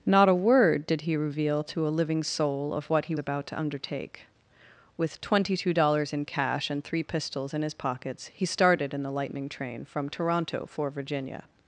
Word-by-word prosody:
Not 195 0 +8
a 190 - +7
word 210 - +5
did 160 -2 +1
he 160 +1 -1
reveal 150 0 0
to 155 +1 -2
a - - +1
living 160 0 0
soul 150 -2 -1
of 150 0 -5
what 155 -1 +3
he 165 - -3
about 140 -1 -4
to - - -7
undertake. 145 -3 -6 0.7
With 165 -2 -2
"twenty 195 -2 +2
two 180 -1 +1
dollars" 150 -2 +3
in 145 0 -2
cash 145 +1 -1
and 145 0 -4
"three 165 -1 -2
pistols" 145 -3 -4
in 150 0 -1
his 155 0 -3
pockets, 130 -2 -6
he 185 - -2
started 180 -5 +4
in 140 0 -3
the 135 - -5
lightning 140 0 -4
train 130 -5 -8
from 145 0 -5
Toronto 170 +1 -1
for 145 -2 -4
Virginia. 140 -1 -6
150 Hz, 195 wpm, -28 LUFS, 140-165 Hz, 0.7 s, Not